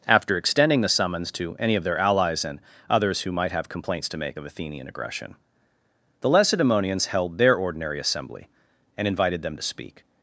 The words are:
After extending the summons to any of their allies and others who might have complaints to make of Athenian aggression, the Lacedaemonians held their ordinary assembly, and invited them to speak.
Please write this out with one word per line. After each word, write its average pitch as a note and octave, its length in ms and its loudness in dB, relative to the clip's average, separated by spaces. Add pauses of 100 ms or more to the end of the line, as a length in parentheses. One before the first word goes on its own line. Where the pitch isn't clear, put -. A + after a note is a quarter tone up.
After G#2+ 280 2
extending C#3+ 460 2
the G2+ 80 0
summons F2 440 -2
to E2+ 260 -6
any A2+ 160 0
of F#2 80 -2
their E2 140 -2
allies F#2 460 0
and C#2+ 160 -8 (300)
others G2+ 320 2
who F#2+ 100 -4
might F2+ 200 0
have E2+ 180 -4
complaints E2+ 400 -6
to E2 80 -8
make D2+ 220 -6
of D2+ 80 -10
Athenian D2 420 -10
aggression, - 480 -10 (880)
the B2+ 80 2
Lacedaemonians B2 800 4
held F2+ 300 -2
their B2 180 8
ordinary D#2+ 440 -2
assembly, C2+ 500 -6 (480)
and G#2 100 -2
invited F2+ 360 0
them D#2 120 -4
to C#2+ 80 -10
speak. - 400 -12 (200)